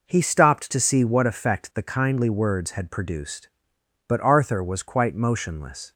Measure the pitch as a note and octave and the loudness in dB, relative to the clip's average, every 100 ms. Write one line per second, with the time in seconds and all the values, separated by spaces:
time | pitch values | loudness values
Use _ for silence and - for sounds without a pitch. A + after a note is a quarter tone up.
0 | _ F3+ - - D3+ C#3+ - C3 - C3+ | _ 0 2 6 6 6 -2 -2 2 2
1 | A#2 B2 B2 - A#2+ G2 - - - C3 | 4 2 2 0 -2 -2 -4 -10 -6 -2
2 | C3 C3+ A#2+ G2+ G#2+ F#2+ E2+ - F2 - | 0 0 0 0 0 -2 -4 -8 -6 -6
3 | F2+ D#2+ C#2+ - _ _ _ _ _ _ | -6 -6 -8 -14 _ _ _ _ _ _
4 | _ A#2+ B2 D3 B2+ G#2 F2+ F#2 - B2+ | _ -2 4 4 2 -4 -2 -6 -4 -2
5 | A#2+ E2+ A#2+ A#2 - D#2+ C2 - - | -2 0 -2 -2 -4 -8 -10 -14 -18